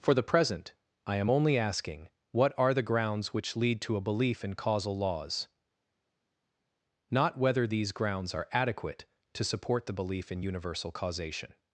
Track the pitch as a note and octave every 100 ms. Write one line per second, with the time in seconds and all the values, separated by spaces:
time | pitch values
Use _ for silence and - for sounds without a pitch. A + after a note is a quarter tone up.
0 | - B2+ - E3+ D#3 F2+ - _ _ _
1 | - G2+ G2+ C3+ D3+ C3 G#2+ F#2+ - D2+
2 | D#2+ _ _ A#2 C3+ - C3 C3 A2+ A2+
3 | A2 G#2+ G#2 A2 - A2+ A#2+ A2+ - G#2
4 | G2 G#2+ B2+ A#2 G#2 F#2+ A#2 G#2+ G2+ G2
5 | G2 E2 D2 - - _ _ _ _ _
6 | _ _ _ _ _ _ _ _ _ _
7 | _ A#2+ E3 C3 C3 B2+ A#2 A2 G#2 -
8 | G#2+ F#2+ F#2 D#2+ D#2+ B2 B2+ G#2 D#2+ -
9 | - _ _ - A2 A2 - B2 - G2
10 | F#2 F#2+ F2+ F2+ F#2+ F#2 F2 D#2+ F2 -
11 | F#2 E2+ D#2+ - - _ _